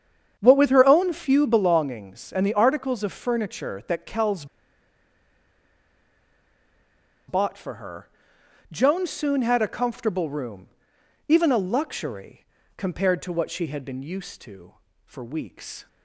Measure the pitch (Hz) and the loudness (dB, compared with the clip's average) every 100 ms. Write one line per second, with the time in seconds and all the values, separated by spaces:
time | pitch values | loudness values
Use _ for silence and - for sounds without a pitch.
0 | _ _ _ _ 214 277 277 262 262 320 | _ _ _ _ 6 8 6 6 8 6
1 | 370 320 - 277 285 214 185 165 143 117 | 4 -4 0 2 4 2 4 2 2 -6
2 | 98 95 - 185 196 208 247 294 269 233 | -12 -18 -8 -2 0 4 2 2 -4 -4
3 | 202 - 247 240 214 - 131 98 - 139 | -6 -6 -4 -4 -4 -8 -8 -8 -4 -6
4 | - 226 214 190 143 _ _ _ _ _ | -4 -2 -2 -2 -8 _ _ _ _ _
5 | _ _ _ _ _ _ _ _ _ _ | _ _ _ _ _ _ _ _ _ _
6 | _ _ _ _ _ _ _ _ _ _ | _ _ _ _ _ _ _ _ _ _
7 | _ _ - 185 202 - 143 107 101 87 | _ _ -6 -2 -2 -4 -12 -12 -12 -12
8 | - _ _ _ _ _ _ 151 262 349 | -16 _ _ _ _ _ _ 0 2 2
9 | 370 - 294 277 233 247 220 - 247 - | -4 -4 -2 0 0 0 -2 -2 -4 -2
10 | 220 180 160 147 123 95 - _ _ _ | -4 -2 -4 -4 -8 -10 -18 _ _ _
11 | _ _ - 320 320 240 185 240 311 - | _ _ 2 2 4 2 0 -2 -2 -6
12 | 147 101 - - _ _ _ - 185 165 | -8 -8 -14 -20 _ _ _ -6 -6 0
13 | 190 180 185 170 165 - 156 147 131 131 | 0 0 -2 -4 -4 -4 -6 -6 -8 -10
14 | 143 190 - - - 98 85 _ _ _ | -8 -10 -10 -18 -18 -18 -20 _ _ _
15 | _ - 120 156 110 - - - - _ | _ -12 -8 -6 -8 -12 -16 -16 -20 _